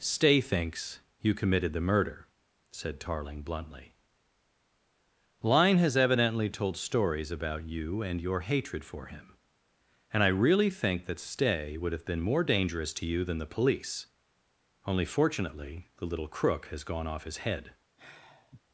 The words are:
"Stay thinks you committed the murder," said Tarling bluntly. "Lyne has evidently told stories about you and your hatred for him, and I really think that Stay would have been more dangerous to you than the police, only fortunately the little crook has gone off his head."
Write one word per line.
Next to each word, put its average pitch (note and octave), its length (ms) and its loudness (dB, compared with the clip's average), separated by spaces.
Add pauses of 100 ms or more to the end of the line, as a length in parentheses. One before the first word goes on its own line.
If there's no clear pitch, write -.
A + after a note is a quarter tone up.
"Stay C#3+ 380 4
thinks - 580 -2 (200)
you G#2+ 160 4
committed F2+ 380 2
the E2 80 -2
murder," F#2+ 460 2 (440)
said D2 280 -8
Tarling D2 440 -6
bluntly. D2 500 -8 (1500)
"Lyne E3 340 6
has E3+ 180 4
evidently A#2+ 540 4
told F#2+ 260 -2
stories D#2+ 540 0
about D#2+ 400 -4
you E2 320 -4
and F2+ 180 -2
your F2+ 220 -2
hatred F#2+ 420 -4
for C#2+ 220 -12
him, - 320 -18 (760)
and G#2+ 120 4
I F#2+ 100 6
really F3+ 380 4
think F2+ 340 -2
that F2 140 -6
Stay D#2 580 -2
would E2+ 160 -2
have E2 140 -6
been E2+ 160 -2
more C3 240 0
dangerous F2 480 0
to - 120 -8
you E2+ 200 0
than E2+ 140 -2
the D#2 160 -8
police, A2+ 520 -2 (800)
only F#2 180 0
fortunately E2 920 -4
the - 100 -6
little D#2+ 220 -6
crook - 380 -2
has D#2 180 -10
gone E2 240 -6
off D#2 160 -8
his - 140 -12
head." E2 360 -6 (1000)